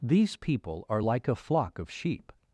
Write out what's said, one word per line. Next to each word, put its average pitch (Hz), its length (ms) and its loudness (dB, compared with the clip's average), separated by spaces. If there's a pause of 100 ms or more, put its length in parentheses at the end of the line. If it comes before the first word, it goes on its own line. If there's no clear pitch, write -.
These 190 320 4
people 90 540 -4
are 107 120 2
like 113 280 0
a 120 80 2
flock - 420 -2
of 85 140 -8
sheep. - 400 -6 (220)